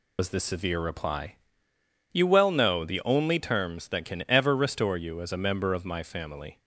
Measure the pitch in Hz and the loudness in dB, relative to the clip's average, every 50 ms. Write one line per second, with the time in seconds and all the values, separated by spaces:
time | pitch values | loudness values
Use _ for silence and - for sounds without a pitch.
0 | _ _ _ - 92 - - 95 - - 95 85 92 90 87 85 82 85 82 - | _ _ _ -4 -4 -2 -2 -4 -4 -4 -6 -2 -2 0 0 0 -2 -4 -4 -4
1 | - 80 76 73 73 - - _ _ _ _ _ _ _ _ _ _ _ _ _ | -4 -4 -4 -4 -6 -10 -14 _ _ _ _ _ _ _ _ _ _ _ _ _
2 | _ _ - 175 180 180 190 196 202 196 180 143 120 101 90 85 80 80 95 87 | _ _ 0 0 4 6 6 6 6 6 4 4 4 4 2 0 -2 -4 -4 -4
3 | - 113 127 143 156 160 170 165 - - 123 104 92 87 85 82 - - 98 90 | 0 2 2 2 2 2 -2 -2 0 0 0 0 0 -2 -6 -10 -8 -6 -6 -6
4 | 80 - 95 85 80 - 123 135 131 143 139 131 143 135 - - 113 101 92 87 | -4 -6 -8 -8 0 4 4 4 6 4 2 2 0 -2 0 0 0 0 0 -2
5 | 82 82 80 85 87 87 92 90 95 98 98 98 98 95 92 90 90 90 85 85 | -4 -6 -6 -6 -6 -6 -4 -2 0 0 0 0 0 0 0 -2 -2 -4 -6 -6
6 | 82 - - 90 80 76 73 71 71 73 - _ _ | -6 -6 -8 -8 -8 -8 -10 -12 -12 -14 -14 _ _